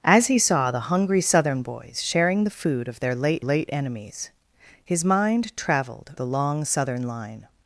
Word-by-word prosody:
As 225 +4 +7
he 260 -2 +3
saw 130 - +4
the 125 +2 -5
hungry 190 +1 +2
Southern 155 -7 +3
boys 120 -1 -8
sharing 180 +4 +2
the 210 - 0
food 135 -11 -4
of 120 -3 -10
their 125 0 -2
late 150 +3 -1
late 145 +5 -1
enemies 125 -7 -7 0.5
his 175 0 -1
mind 215 +4 +1
traveled 135 -2 -3
the 125 - -6
long 140 +3 -2
Southern 130 -4 -1
line. 115 -2 -10
145 Hz, 170 wpm, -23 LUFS, 125-185 Hz, 0.5 s, As